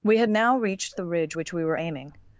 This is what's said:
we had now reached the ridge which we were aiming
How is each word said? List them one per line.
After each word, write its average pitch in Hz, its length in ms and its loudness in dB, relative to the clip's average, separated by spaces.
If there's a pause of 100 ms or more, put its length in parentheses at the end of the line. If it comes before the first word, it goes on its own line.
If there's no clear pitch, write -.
we 214 140 6
had 233 120 4
now 226 300 4
reached 196 380 -4
the 185 100 -6
ridge 165 300 -2
which 165 200 -6
we 170 120 -2
were 160 120 0
aiming 151 380 -6 (260)